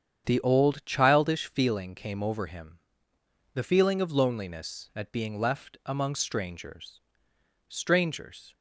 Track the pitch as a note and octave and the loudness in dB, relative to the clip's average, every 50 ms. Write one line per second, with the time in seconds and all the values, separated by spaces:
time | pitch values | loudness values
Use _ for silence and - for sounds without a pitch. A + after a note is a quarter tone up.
0 | _ _ _ _ _ - B2 A#2+ - B2+ B2+ C3 C#3 C#3+ C#3+ - _ - - - | _ _ _ _ _ 0 0 2 4 4 4 6 4 4 0 -2 _ -8 0 4
1 | C3 C3 D3 D3 D3+ D#3 D#3+ D#3 - - _ - C3 B2 A2 G2 F#2 F#2 F#2 - | 6 6 6 6 4 2 -2 -4 -6 -6 _ 0 0 0 0 -2 -4 -10 -14 -12
2 | - A2 G2+ G2+ G2+ G#2+ A2 G#2+ G2 E2 D#2+ E2+ D#2+ D#2 F2 _ _ _ _ _ | -8 -8 -4 -4 -2 -2 -2 -4 -6 -6 -8 -12 -14 -16 -20 _ _ _ _ _
3 | _ _ _ _ _ _ _ _ _ _ _ C3+ A#2+ - F3+ F#3 F#3+ G3 G3 F#3+ | _ _ _ _ _ _ _ _ _ _ _ -6 0 2 4 4 6 4 2 0
4 | F#3+ E3+ D3 C#3 C3 B2+ A#2+ A2+ G2 F2+ E2+ D#2+ E2 - - - - _ _ G#2+ | -2 0 2 2 2 2 2 -2 -6 -8 -8 -10 -10 -12 -14 -14 -18 _ _ -10
5 | G#2 _ - A#2 A2 G#2+ G#2+ G2+ A2 A#2+ C#3 - - - - _ _ - C#3 C#3 | -10 _ -4 -4 -4 -4 -4 -2 0 0 -2 -2 -8 -20 -20 _ _ -6 -4 -4
6 | C#3 C#3 C#3+ - - - - A2+ F#2+ F2 F2 E2+ - D2 - E2+ - - _ _ | -4 -4 -2 -4 -6 -4 -2 -4 -4 -4 -8 -12 -14 -14 -16 -16 -20 -20 _ _
7 | _ _ _ _ _ _ _ _ _ _ _ _ _ _ - - - - F3 F3+ | _ _ _ _ _ _ _ _ _ _ _ _ _ _ -12 -8 0 2 2 2
8 | F3 E3 C#3+ - - - - - - - _ _ | 2 0 -4 -8 -12 -16 -18 -20 -20 -20 _ _